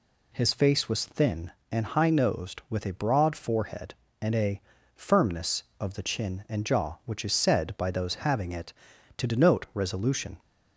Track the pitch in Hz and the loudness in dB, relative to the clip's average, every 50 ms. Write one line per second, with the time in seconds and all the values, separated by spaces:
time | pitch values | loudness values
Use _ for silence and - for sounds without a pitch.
0 | _ _ _ _ _ _ _ - 123 - - - 147 143 143 - - - 110 - | _ _ _ _ _ _ _ -2 0 0 2 4 4 4 4 2 0 -2 -2 -2
1 | - - - - 151 123 82 80 85 87 - _ _ _ 110 113 110 - - 156 | -2 -6 0 2 2 2 2 -2 -6 -10 -12 _ _ _ -2 -2 -2 0 2 2
2 | 160 165 160 147 127 107 90 82 90 95 - - _ _ 113 104 - 101 87 - | 4 4 4 4 4 2 0 -2 -6 -10 -10 -16 _ _ -4 -2 -2 -4 -4 -2
3 | 104 107 127 143 156 156 - - - - 113 110 107 - - - - - - _ | 0 2 4 4 4 2 0 -4 -4 -2 0 0 -2 -4 -6 -10 -10 -12 -14 _
4 | _ _ _ _ - 110 113 113 107 101 101 - _ _ _ _ _ _ _ - | _ _ _ _ -4 0 0 2 0 0 -2 -4 _ _ _ _ _ _ _ -18
5 | - - 202 202 143 98 85 82 85 - - - - _ _ _ 110 95 95 - | 0 2 4 4 4 2 0 -2 -2 -2 -4 -4 -6 _ _ _ -6 -6 -6 -6
6 | - - - - 113 98 92 95 104 - 110 107 104 - 135 110 82 76 - - | -6 -6 -4 -4 -4 -4 -4 -6 -8 -4 -4 -4 0 2 2 2 2 -2 -6 -10
7 | _ - 107 - - 101 - - - 190 156 92 78 - - - 92 92 92 92 | _ -8 -8 -6 -2 -2 0 2 2 4 2 2 0 -2 -4 -2 -2 -2 0 -2
8 | 90 90 - - - 151 139 110 92 87 90 85 - - - _ - - - _ | -4 -4 -6 -4 -2 -2 -2 -2 -2 -6 -6 -8 -8 -12 -16 _ -20 -20 -20 _
9 | _ _ - - - 120 113 113 156 180 127 - - - _ 104 98 90 92 95 | _ _ -8 -6 -2 -2 2 6 6 6 6 4 0 -6 _ -4 -2 -2 -2 -2
10 | 101 131 139 - - - 80 - _ _ _ _ _ _ _ | 0 0 -2 -2 -6 -10 -12 -14 _ _ _ _ _ _ _